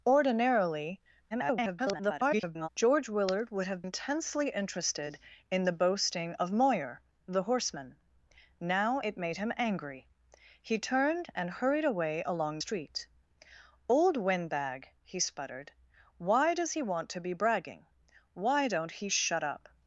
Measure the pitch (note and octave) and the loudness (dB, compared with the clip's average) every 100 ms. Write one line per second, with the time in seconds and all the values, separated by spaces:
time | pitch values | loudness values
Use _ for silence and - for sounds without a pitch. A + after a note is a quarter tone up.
0 | - C#4+ C#4 A3+ B3+ A#3+ F3+ D3+ D3+ F#3+ | 6 6 6 4 4 4 2 0 -4 -8
1 | _ _ _ A3+ - A#3+ A3+ F3 C4 - | _ _ _ -2 0 0 0 0 -2 0
2 | G3 D3 C4+ D#4 F3+ D#3+ D#3+ - A#3 D4 | 0 2 2 2 -2 -6 -6 2 4 4
3 | A#3+ G#3 F#3+ F#3+ A#3 G3 F#3 F#3 F#3 - | 2 0 2 0 -2 -4 -2 -4 -6 -8
4 | - D4+ - D4 C#4+ G3+ G3 F3+ - - | -4 -4 -2 -2 -2 -2 -4 -4 -4 -4
5 | D3 D3 - - _ F#3 F#3 E3 F3+ G3 | -8 -10 -20 -20 _ 0 0 2 2 2
6 | - F3+ E3+ E3+ F3+ G#3 C4+ G#3+ C3 C#3 | -2 -4 -6 -4 -2 4 4 2 -2 -10
7 | _ _ - F#3 F#3 B3 - D3+ B2+ - | _ _ -2 -2 0 0 -2 -6 -14 -18
8 | _ _ _ - - _ E3+ F#3+ G#3+ C4+ | _ _ _ -20 -20 _ -2 2 2 0
9 | D#3+ D3+ E3+ E3+ A3 - A#3 F3+ D3 C3 | -2 -4 -6 -4 -4 -2 0 0 -4 -12
10 | _ _ _ - - - - A3 - C4 | _ _ _ -20 -20 -20 -4 -4 0 2
11 | C#4 E4+ E4+ - F3+ F3+ B3+ D4 D4+ F#3+ | 2 0 -4 -4 -6 0 0 2 2 0
12 | D#3+ D#3 - F3 D3+ D#3 - G3 C#3 - | 0 -2 -2 -2 -2 -2 -4 -6 -6 -12
13 | - _ _ _ - - - _ - C4 | -14 _ _ _ -20 -20 -20 _ 2 4
14 | F4+ C#4+ F#3+ F#3 E3 D3 C#3 C3 - _ | 6 4 2 0 0 -2 -2 -6 -12 _
15 | _ F#3 - - C#3 B2+ C#3+ _ _ _ | _ -6 -4 -6 -10 -10 -14 _ _ _
16 | - _ F3 A#3+ D#4 E4+ E4+ D#4+ A3+ E3+ | -20 _ 2 4 4 2 -2 -2 -2 -2
17 | D#3+ F#3 F3+ F3 A3 G#3+ C#3+ E2+ _ _ | -4 -8 -6 0 2 0 -4 -16 _ _
18 | _ - _ E3+ G#3 C#4+ C4+ F3 D#3+ - | _ -20 _ -2 2 2 2 0 -4 -6
19 | G3+ - - E3 D3+ C3+ - _ | -2 -2 0 -2 -2 -6 -14 _